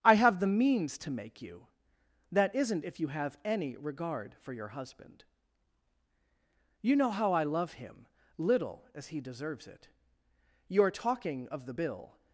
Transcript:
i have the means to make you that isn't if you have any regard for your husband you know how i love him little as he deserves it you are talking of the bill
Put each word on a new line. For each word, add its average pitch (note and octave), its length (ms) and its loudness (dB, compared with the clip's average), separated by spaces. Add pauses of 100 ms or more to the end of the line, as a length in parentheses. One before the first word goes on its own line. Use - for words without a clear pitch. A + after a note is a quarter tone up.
i A3 120 10
have G#3+ 240 6
the G3 80 2
means G#3+ 520 2
to D3+ 120 -8
make A2 300 -8
you F2 260 -14 (640)
that G3 240 2
isn't A3 300 0
if F3 140 -10
you D#3 100 -2
have D3 340 -4
any F3+ 320 -2
regard C#3+ 640 -8
for - 140 -12
your A2 160 -8
husband - 560 -14 (1600)
you B3+ 140 4
know C4+ 160 2
how G3+ 220 2
i E3 100 4
love D#3+ 300 -2
him A#2 340 -16 (300)
little E3+ 580 0
as C#3+ 140 -14
he D3+ 120 -6
deserves B2+ 460 -10
it - 220 -20 (760)
you F#3+ 160 6
are F#3+ 80 6
talking F3 580 -4
of C3+ 160 -8
the B2+ 80 -8
bill B2+ 440 -6 (180)